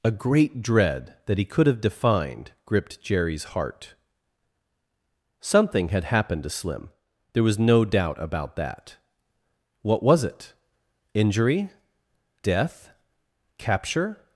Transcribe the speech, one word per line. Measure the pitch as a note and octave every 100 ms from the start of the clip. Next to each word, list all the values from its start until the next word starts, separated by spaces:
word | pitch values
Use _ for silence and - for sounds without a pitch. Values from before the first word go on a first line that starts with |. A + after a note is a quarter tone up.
A | A2+
great | G#2 B2 D3 D3 B2
dread | A#2 A2+ F2+ C2+ B1+ - -
that | G2+
he |
could | G2 - D3+
have | A#2
defined | G#2+ - A#2+ G#2+ D2 A#1 - _
gripped | - G#2 - -
Jerry's | - F#2+ E2+ D#2
heart. | - F#2 C#2 - - _ _ _ _ _ _ _ _ _ _ _ _ _ _ _
Something | - G3+ G#3+ G2+ E2+
had | G2
happened | E2 A2+ - E2
to | D2
Slim; | - F2 B1+ - _ _ _ _
there | A#2+
was | A2 G#2
no | A2+ A#2
doubt | G#2+ G2 F2 -
about | D#2+ E2+ C#2+
that. | - D2 - - - _ _ _ _ _ _ _ _
What | G#2 A2
was | A#2+ D#3+
it? | A2 - - _ _ _ _ _ _
Injury? | G#2+ G#2+ G2+ A#2 E3+ G3+ _ _ _ _ _ _ _
Death? | G#2 F2+ D#3+ - - _ _ _ _ _ _ -
Capture? | - G2 - D#3+ G3 G#3 _